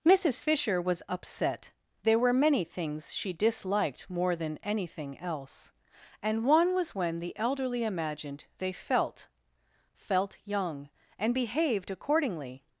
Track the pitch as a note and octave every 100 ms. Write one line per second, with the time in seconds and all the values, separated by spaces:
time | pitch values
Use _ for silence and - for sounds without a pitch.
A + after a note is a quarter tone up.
0 | D#4+ F#4 D4+ - - D#4 - F3+ F3 F3
1 | - F#3 - - D3+ B2 - _ _ _
2 | A3 A3+ B3 B3+ D4+ C4+ E3 - D#3 D3+
3 | - - G3+ E3+ A3 A3 F#3+ G3+ E3 -
4 | - F3 F3+ E3+ D#3 D3+ G3+ G#3+ F3 -
5 | C#3+ C#3 F3+ D3+ C3+ - - _ _ -
6 | - - G#3+ A3 A#3 D#4 F4 F#4 E4+ G3
7 | F3 E3 F3 - A#3 C4+ C4 A#3+ A3+ F3+
8 | D#3+ D3 C#3+ C#3+ - _ F#3 F3 - B3+
9 | B2+ - - _ _ _ _ _ _ _
10 | - F#3 G3 - - G3+ F3+ C#3+ C#3+ _
11 | _ - A3+ A#3+ A#3 A#3+ E4 G#3 F3 F#3+
12 | - D#4 C#4+ E3 C3 C3 _ _